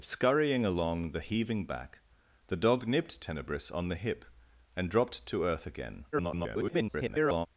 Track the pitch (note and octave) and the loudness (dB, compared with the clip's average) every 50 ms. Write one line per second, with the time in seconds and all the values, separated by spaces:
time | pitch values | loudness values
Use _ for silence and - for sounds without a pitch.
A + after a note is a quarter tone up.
0 | - - - - - B2+ C#3 D3+ D3+ D3 C3+ B2+ A2+ G2 F2+ F2 E2+ E2 E2+ E2+ | -4 -6 -2 4 4 6 6 6 4 4 4 4 4 4 4 2 2 2 0 0
1 | E2+ E2 D2 E2 D#2+ - G#2 A2 A2+ G#2 A2+ G#2+ F2 - C#2 B1 B1+ - - - | -2 -4 -4 -6 -4 -2 -2 0 0 0 -2 -2 -2 -4 -6 -8 -8 -12 -16 -20
2 | _ _ - _ _ _ _ _ _ - F#2+ E2+ F#2+ A2+ B2 B2+ B2+ A2+ B2 D#3+ | _ _ -20 _ _ _ _ _ _ -4 -2 4 4 4 4 4 2 0 0 0
3 | D#3+ - - - - - D#2+ D2 C2 C#2 D2 D2 - - - E2 F2+ F2+ F2+ E2 | 0 -2 -10 -10 -6 -6 -6 -6 -4 -4 -4 -4 -4 -4 -4 -2 -2 -2 -2 -2
4 | G2+ A#2 - - - - - - - - - - - _ _ F2+ F2+ F2 F#2 A2+ | -2 -4 -4 -4 -8 -20 -20 -20 -20 -20 -20 -20 -20 _ _ -4 -2 2 4 4
5 | B2+ B2 - - - - - G2 E2 F2+ E2 D#2 - - - - B1 A1+ G1+ G1+ | 4 4 -2 -10 -6 -4 -2 0 2 2 0 0 -4 -10 -10 -8 -10 -10 -10 -14
6 | - - - - F2 F2 D#2+ E2+ F2 - - - - G3+ - F3 A#2 G#2 - D2+ | -12 -4 -4 -2 -2 -2 -2 -4 -4 -4 -2 -2 -2 0 0 0 -2 0 -2 -4
7 | C3+ A2+ - D3+ D#3 C#3+ F2 E2 E2+ _ _ | -4 -2 0 2 2 2 2 0 -2 _ _